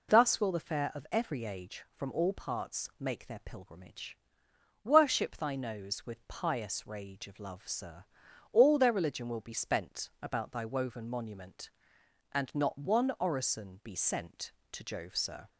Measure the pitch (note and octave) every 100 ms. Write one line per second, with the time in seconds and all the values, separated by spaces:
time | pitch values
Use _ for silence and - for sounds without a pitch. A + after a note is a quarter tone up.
0 | - G#3+ B3 - G3+ F3 - D3+ C#3+ C#3
1 | C#3 G#3+ A#3+ C3+ A2 F#2+ F#2 - - _
2 | C3+ - F3 F#3+ - A#2 - - - _
3 | C3+ A#2 - A2 - G#2 F#2 E2+ F#2 -
4 | - - _ _ _ _ _ _ G#3 D4+
5 | C#4+ - G3 - D3 C#3 A#2+ G#2+ G2 -
6 | - A#2 - - F3 C3 G#2 - - G#2
7 | G2 F#2+ - F#2+ G2+ F#2 - - F2+ E2
8 | - _ - - - G#3 C#4 D4+ B3 G#3+
9 | D#3+ - A#2+ A#2 A#2 A2+ - A#2 E2+ -
10 | - _ B2 A#2+ - A#2+ A2+ C3 C3 B2
11 | A2+ B2 A2+ G2 F#2 - - _ _ _
12 | _ _ _ C#3+ C3+ D3 D3 - D3 A3
13 | C4 - F3+ C#3 - - G2 F#2 - F2+
14 | - E3 F2 - - _ _ - - G2
15 | F2 - - - -